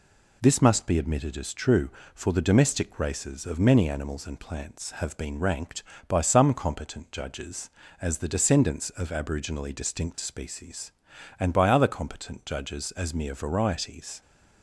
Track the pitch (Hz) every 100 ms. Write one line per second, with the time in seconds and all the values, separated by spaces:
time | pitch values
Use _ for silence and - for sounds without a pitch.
0 | _ _ _ _ 135 - 131 - - 85
1 | 71 76 73 69 65 - - 107 67 -
2 | - - 104 90 87 104 143 - - -
3 | 73 - 71 67 87 80 107 131 80 69
4 | 71 69 - 69 - 78 73 - - -
5 | 82 - 76 73 95 73 80 - - -
6 | _ 95 - 123 143 123 85 73 - -
7 | - - 67 - 85 87 - _ - -
8 | 90 82 82 78 - 143 104 76 - -
9 | 85 80 76 76 71 76 69 67 - -
10 | 80 - - - 67 - - - - _
11 | _ - - - 95 90 92 135 139 -
12 | 76 - - - - 71 67 71 - -
13 | 85 80 73 69 76 90 110 87 - 82
14 | - - _ _ _ _